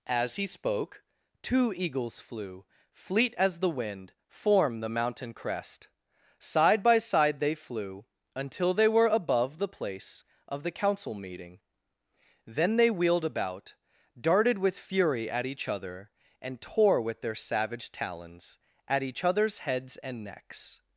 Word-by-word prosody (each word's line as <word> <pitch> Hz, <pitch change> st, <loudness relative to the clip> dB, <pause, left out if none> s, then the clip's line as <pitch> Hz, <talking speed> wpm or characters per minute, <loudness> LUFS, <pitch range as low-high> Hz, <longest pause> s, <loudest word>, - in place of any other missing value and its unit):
As 120 Hz, 0 st, +1 dB
he 200 Hz, 0 st, -1 dB
spoke, -, -, -1 dB, 0.4 s
two 250 Hz, -4 st, +3 dB
eagles 135 Hz, -10 st, -3 dB
flew, 100 Hz, -4 st, -10 dB, 0.3 s
fleet 230 Hz, +5 st, +1 dB
as 190 Hz, -2 st, +2 dB
the 185 Hz, -, +2 dB
wind, 105 Hz, -, -6 dB
form 190 Hz, -, +2 dB
the 110 Hz, -, -4 dB
mountain 115 Hz, +1 st, -3 dB
crest. -, -, -5 dB, 0.5 s
Side 165 Hz, +7 st, +4 dB
by 235 Hz, +2 st, +7 dB
side 150 Hz, -10 st, +3 dB
they 150 Hz, +1 st, +1 dB
flew 105 Hz, -9 st, -8 dB, 0.3 s
until 140 Hz, +7 st, -1 dB
they 220 Hz, +3 st, +5 dB
were 225 Hz, +1 st, +6 dB
above 155 Hz, -, +1 dB
the 200 Hz, +1 st, -1 dB
place 100 Hz, -, -6 dB, 0.2 s
of 140 Hz, +1 st, -6 dB
the 175 Hz, -, -2 dB
council 200 Hz, -, -1 dB
meeting. 90 Hz, -3 st, -12 dB, 0.9 s
Then 165 Hz, -, +1 dB
they 235 Hz, 0 st, +7 dB
wheeled 175 Hz, -4 st, +2 dB
about, 95 Hz, -11 st, -4 dB, 0.4 s
darted 200 Hz, -, +4 dB
with 195 Hz, 0 st, 0 dB
fury 155 Hz, -, 0 dB
at 120 Hz, +2 st, -2 dB
each 135 Hz, +1 st, -5 dB
other, 95 Hz, +1 st, -6 dB, 0.3 s
and 130 Hz, -2 st, -9 dB
tore 210 Hz, -, +4 dB
with 115 Hz, 0 st, -5 dB
their 110 Hz, -, -4 dB
savage 110 Hz, +1 st, -1 dB
talons 85 Hz, 0 st, -9 dB, 0.3 s
at 135 Hz, 0 st, +1 dB
each 130 Hz, +6 st, -4 dB
other's 210 Hz, +4 st, +3 dB
heads 130 Hz, -2 st, -2 dB
and 125 Hz, -5 st, -9 dB
necks. 100 Hz, -, -5 dB
140 Hz, 145 wpm, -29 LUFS, -, 0.9 s, by